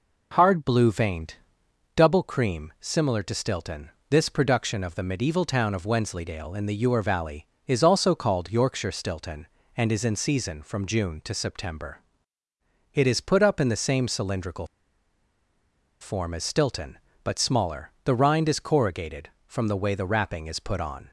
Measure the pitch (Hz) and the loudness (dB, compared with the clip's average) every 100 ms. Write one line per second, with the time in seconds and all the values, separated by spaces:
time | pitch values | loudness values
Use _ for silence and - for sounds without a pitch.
0 | _ _ _ - 185 180 135 123 120 101 | _ _ _ 6 6 6 2 4 4 4
1 | 107 87 80 - _ _ _ _ _ - | -2 -2 -10 -16 _ _ _ _ _ 4
2 | 160 180 - - 113 80 78 _ - 170 | 6 6 0 -2 -2 -2 -10 _ -4 0
3 | 147 113 - 107 - 90 - 76 69 _ | 0 0 -2 -6 -4 -4 -6 -12 -12 _
4 | _ 147 - - 135 123 - 107 90 - | _ 2 2 0 2 2 0 -4 -6 -4
5 | 92 92 131 170 175 131 110 98 98 113 | -4 -2 0 0 0 0 0 -2 -2 -2
6 | 104 - 85 80 76 101 104 104 123 120 | -2 -6 -8 -10 -8 -6 -4 0 2 2
7 | 104 90 80 76 _ _ - 123 165 190 | 2 0 -2 -10 _ _ -2 4 6 6
8 | 190 165 117 90 85 113 131 - 101 - | 4 2 2 0 0 0 0 0 -6 -6
9 | 104 80 - 76 78 _ _ - 117 110 | -6 -6 -8 -12 -14 _ _ -2 0 2
10 | 113 104 - 139 104 76 73 104 92 113 | 0 0 0 -2 -2 -10 -8 -6 -2 0
11 | 95 78 - - - - 92 78 73 - | -2 -4 -8 -6 -6 -8 -10 -10 -12 -16
12 | _ _ _ _ _ _ _ _ _ - | _ _ _ _ _ _ _ _ _ 0
13 | 131 117 - 190 208 190 131 107 - 131 | 2 2 2 4 4 4 0 0 0 0
14 | 123 - 98 95 90 - 82 _ _ _ | 0 -4 -4 -4 -6 -10 -12 _ _ _
15 | _ _ _ _ _ _ _ _ _ _ | _ _ _ _ _ _ _ _ _ _
16 | - 101 85 82 - - 139 - 73 - | -8 -4 -4 -6 -2 0 0 -2 -12 -16
17 | _ _ - 101 - 127 90 73 - _ | _ _ -6 -4 0 0 0 -6 -14 _
18 | - 120 139 156 156 143 - 151 107 87 | -2 2 4 4 0 -2 0 2 2 -2
19 | 80 76 76 _ _ - 110 101 101 98 | -8 -10 -14 _ _ -4 -2 0 -2 -2
20 | 92 107 98 85 80 - - 95 78 67 | 0 0 0 -6 -8 -10 -6 -4 -4 -8
21 | 80 | -14